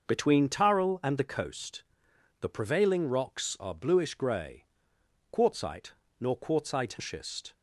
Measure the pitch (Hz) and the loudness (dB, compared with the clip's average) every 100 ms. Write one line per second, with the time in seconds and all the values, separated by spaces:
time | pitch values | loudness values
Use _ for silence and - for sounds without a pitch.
0 | - - 147 143 139 - 208 196 185 185 | 0 0 4 6 4 4 4 4 2 0
1 | 135 139 139 - 76 - - - _ _ | -2 0 -2 -4 -6 -8 -14 -14 _ _
2 | _ _ _ _ 113 - 107 160 208 180 | _ _ _ _ -8 -6 -2 2 4 4
3 | 156 127 131 - - - 95 85 135 180 | 2 0 -2 -6 -8 -6 -8 -6 2 2
4 | 156 - 131 104 73 58 _ _ _ _ | 2 -2 -2 -2 -4 -14 _ _ _ _
5 | _ _ _ - 233 - 85 90 - _ | _ _ _ 2 2 2 -8 -8 -16 _
6 | _ _ 123 123 - 160 151 139 123 - | _ _ -4 -4 0 -2 0 -4 -4 -8
7 | - 76 - - - _ | -10 -10 -10 -12 -14 _